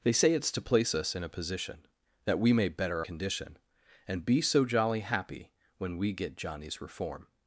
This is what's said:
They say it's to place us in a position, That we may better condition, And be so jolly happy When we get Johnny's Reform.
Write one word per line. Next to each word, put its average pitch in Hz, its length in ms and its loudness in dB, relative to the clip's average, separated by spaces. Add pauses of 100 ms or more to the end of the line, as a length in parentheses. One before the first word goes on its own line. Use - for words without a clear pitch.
They 123 80 4
say 160 220 4
it's 147 200 0
to - 80 -4
place 117 340 2
us 78 200 -2
in 87 80 -4
a 82 60 -6
position, 90 500 -6 (460)
That 90 140 4
we 120 140 6
may 107 160 4
better 85 340 -2
condition, 82 580 -6 (500)
And 92 180 -4
be 127 160 4
so 139 240 4
jolly 113 360 0
happy 95 500 -6 (260)
When 87 200 -4
we 101 140 0
get 87 240 -6
Johnny's 78 460 -8
Reform. 76 460 -10 (200)